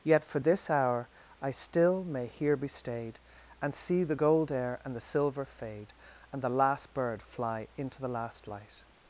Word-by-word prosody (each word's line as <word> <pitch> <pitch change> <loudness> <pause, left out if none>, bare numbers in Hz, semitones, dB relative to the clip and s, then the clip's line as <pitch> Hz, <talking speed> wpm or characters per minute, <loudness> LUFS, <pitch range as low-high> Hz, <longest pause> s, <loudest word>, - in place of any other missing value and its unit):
Yet 155 -1 +6
for 150 -1 -3
this 165 +7 +3
hour 125 -5 +2 0.3
I 135 - -2
still 175 +7 +4
may 130 -8 -4
here 145 +5 +1
be 140 0 -5
stayed 115 -4 -6 0.4
And 145 0 -2
see 180 0 +2
the 155 -3 0
gold 155 +1 +4
air 125 -1 -2
and 135 - -7
the 115 - -7
silver 145 +1 +1
fade 110 -5 -13 0.4
And 135 -1 -7
the 125 - 0
last 135 +2 +2
bird 120 -6 -3
fly 115 -3 -5
into 135 -2 -7
the 130 -1 -4
last 115 -1 -6
light. 105 0 -14
135 Hz, 185 wpm, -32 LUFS, 120-150 Hz, 0.4 s, Yet